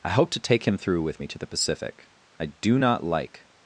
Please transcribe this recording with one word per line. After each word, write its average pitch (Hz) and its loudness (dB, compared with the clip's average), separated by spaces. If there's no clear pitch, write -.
I - -4
hope 123 4
to - -6
take - 2
him 101 2
through 87 0
with 78 -4
me 71 -8
to - -14
the - -10
Pacific. - -6
I 82 -6
do 117 0
not 123 2
like 80 -4